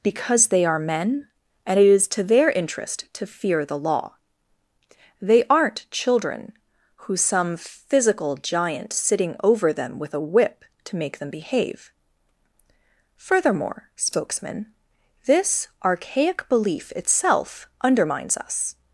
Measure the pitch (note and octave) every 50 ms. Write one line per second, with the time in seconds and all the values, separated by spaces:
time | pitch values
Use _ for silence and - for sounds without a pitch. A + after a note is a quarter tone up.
0 | - G#3 G3 - - - A#3+ A#3 - - F#3+ F#3 F3 E3 D#3+ D#3 D#3 D#3 D#3+ D#3
1 | F3 G#3+ C4+ C#4+ C#4+ _ _ _ _ _ _ _ _ - F#3+ G3 G3+ G3 G3 G3
2 | G3 - - A3+ F#3+ F#3 A3+ B3+ D4+ D#4+ - F#3 E3+ D3+ - - - - - -
3 | - _ - - G3+ G3 - - - G3 E3+ D#3 D3 - D3 C#3+ D3 D#3+ D3+ C3
4 | - - _ _ _ _ _ _ _ _ _ _ _ _ _ _ _ _ _ _
5 | _ _ _ _ G3 F#3 A3+ A#3+ - - C#4 D#4+ D#4 - A3 - - _ - -
6 | - B3+ B3 A#3 F#3 D3 - A1+ - - _ _ _ _ _ _ _ _ _ _
7 | - - G3 F3+ - - G#3 F#3 F3 F3 E3+ D#3+ - - - - _ _ - C#4
8 | A#3+ A3 G#3 - E3+ C#3+ C#3 C3+ - - F3 E3+ F3 E3+ D3+ B2+ - - - -
9 | - - G#3+ G3 F#3 E3 - - - G3+ A#3 G#3+ F#3+ D#3 D3 - C3 A#2+ - C#3+
10 | D3+ D3 - C#3+ D#3 D3+ F3 A#3 A3 - - _ - _ _ _ _ - - E3+
11 | D#3 C#3 - - C#3+ C#3+ D3 D#3 D#3 - B3+ - - - - - - - _ _
12 | _ _ _ _ _ _ _ _ _ _ _ _ _ _ _ _ _ _ _ _
13 | _ _ _ _ - - F#4+ F#4+ E4 D4 G3 D3+ G2+ - - - _ _ _ -
14 | - - - E3+ D3+ - - - - C#3+ - - G#3+ _ _ _ _ _ _ _
15 | _ _ _ _ _ - C#4+ F4 F#4+ - - - - _ _ _ - F#3 F3+ F3
16 | - - - C4 D4 F4 F#4 - - _ C4+ A#3 G#3+ G3+ D#3+ - - - - -
17 | - - - - - F#4 A3+ - - - - - - _ _ _ - B3+ C4 A#3
18 | E3+ D3+ C#3 C3+ - - - - - - - - - - - _ _ _